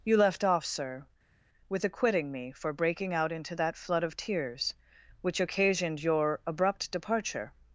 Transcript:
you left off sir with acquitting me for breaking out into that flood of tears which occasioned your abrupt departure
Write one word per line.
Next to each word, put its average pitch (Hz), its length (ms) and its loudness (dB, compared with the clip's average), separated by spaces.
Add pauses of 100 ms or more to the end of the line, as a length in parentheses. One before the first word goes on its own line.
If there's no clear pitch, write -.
you 220 140 4
left 202 260 4
off 180 220 4
sir 131 400 -6 (600)
with 190 160 -2
acquitting 190 480 2
me 127 220 -8
for - 180 -4
breaking 170 420 0
out 160 200 0
into 160 240 -8
that 165 180 0
flood 170 300 0
of 160 100 -6
tears 139 600 -4 (460)
which 180 200 -2
occasioned 180 600 0
your 151 460 2
abrupt 180 460 0
departure 180 600 -4 (220)